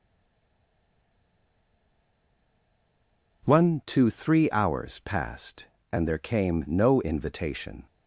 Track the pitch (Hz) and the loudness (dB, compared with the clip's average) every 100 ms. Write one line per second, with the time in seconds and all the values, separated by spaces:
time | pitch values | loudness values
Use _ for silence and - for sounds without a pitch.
0 | _ _ _ _ _ _ _ _ _ _ | _ _ _ _ _ _ _ _ _ _
1 | _ _ _ _ _ _ _ _ _ _ | _ _ _ _ _ _ _ _ _ _
2 | _ _ _ _ _ _ _ _ _ _ | _ _ _ _ _ _ _ _ _ _
3 | _ _ _ _ - 156 175 156 - - | _ _ _ _ 2 4 4 2 -2 2
4 | 120 - - 160 156 107 98 67 58 - | 2 2 0 2 2 2 0 -2 -6 -14
5 | - 98 58 57 - - - _ _ 87 | -6 -4 -4 -10 -16 -18 -20 _ _ -2
6 | 80 80 - 113 92 82 69 87 117 131 | -2 -2 -2 -2 0 -2 -2 2 4 4
7 | 82 78 - - 82 65 - - - _ | 0 -2 -4 -6 -6 -6 -12 -14 -20 _